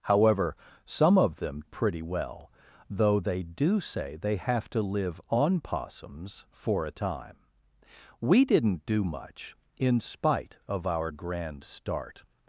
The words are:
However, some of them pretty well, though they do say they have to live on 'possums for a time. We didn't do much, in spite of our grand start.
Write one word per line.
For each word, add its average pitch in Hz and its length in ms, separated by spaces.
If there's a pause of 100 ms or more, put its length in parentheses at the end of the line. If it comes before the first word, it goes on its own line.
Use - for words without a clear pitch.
However, 101 520 (300)
some 180 320
of 101 200
them 73 260
pretty 87 380
well, 80 500 (380)
though 104 300
they 92 220
do 143 380
say 76 360
they 104 200
have 120 340
to 113 120
live 95 380 (100)
on 156 300
'possums - 880
for 95 340
a 76 80
time. 71 460 (840)
We 185 240
didn't 120 420
do 107 180
much, - 520 (200)
in 127 240
spite - 580 (100)
of 90 180
our 82 240
grand 80 560
start. - 600 (240)